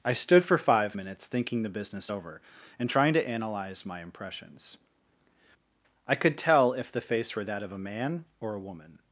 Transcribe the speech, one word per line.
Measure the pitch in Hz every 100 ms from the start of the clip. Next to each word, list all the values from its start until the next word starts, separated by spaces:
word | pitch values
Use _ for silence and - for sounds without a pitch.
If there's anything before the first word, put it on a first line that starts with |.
I | 123
stood | 123 - 180
for | 180 175
five | - 113 107
minutes | 101 95 95 -
thinking | 123 120 120
the | 110
business | 98 101 101 -
over, | 104 82 78 - - - -
and | 120
trying | 139 147
to | 160 127
analyze | 117 110 104 95 95
my | 95 90
impressions. | 85 - 98 - 80 73 - - _ _ _ _ _ _ _ _ _ _ _ _ -
I |
could | 139 165 147
tell | - 151 127
if | 127 120
the | 120
face | - 113 113
were | 110
that | 101 101
of | 101
a | 98
man | 98 107 135 170 165 _
or | 110
a | 104
woman. | 98 87 78 76 _